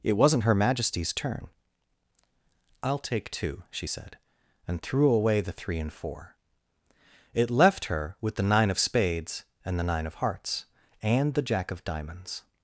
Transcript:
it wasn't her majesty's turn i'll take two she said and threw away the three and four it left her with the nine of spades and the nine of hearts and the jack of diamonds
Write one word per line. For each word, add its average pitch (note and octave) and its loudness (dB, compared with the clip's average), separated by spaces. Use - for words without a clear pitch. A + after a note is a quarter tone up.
it G#2+ 2
wasn't C3 4
her A2 6
majesty's G#2+ 0
turn - -6
i'll C#3 -2
take - -4
two - -6
she - -8
said - -10
and F2 -4
threw C#3 4
away G#2+ 4
the F2+ -6
three E2 -6
and D#2 -4
four - -12
it A#2 2
left E3 4
her D#2+ -4
with A2 -2
the G2+ 0
nine G#2 4
of - 0
spades E2+ -2
and F2+ -2
the E2+ 0
nine E2 0
of D#2+ -8
hearts - -6
and C3 2
the C#3+ 0
jack G2 -2
of F2 -8
diamonds D#2+ -8